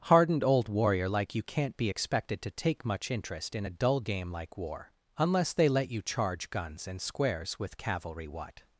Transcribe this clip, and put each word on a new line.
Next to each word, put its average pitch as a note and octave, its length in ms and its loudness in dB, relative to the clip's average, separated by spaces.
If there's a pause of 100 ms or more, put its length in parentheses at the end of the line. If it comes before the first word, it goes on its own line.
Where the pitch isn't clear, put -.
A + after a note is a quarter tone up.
"Hardened E3 380 6
old B2+ 240 6
warrior G2+ 400 2
like G2+ 280 -2
you A2 80 0
can't - 340 -4
be A2+ 120 0
expected - 540 -2
to G#2 100 -6
take - 340 -2
much G#2 260 -2
interest F#2+ 440 -6
in G#2 100 -2
a G2 60 -4
dull B2+ 300 2
game F#2+ 320 -4
like E2 260 -8
war, D2+ 340 -8 (260)
unless F3 360 2
they E3 140 4
let C3+ 220 2
you A2+ 120 -4
charge F#2 480 -2
guns E2 380 -6
and F#2 140 -6
squares F#2 580 -4
with G2 200 -6
cavalry, E2 500 -4
what? D2+ 340 -10 (180)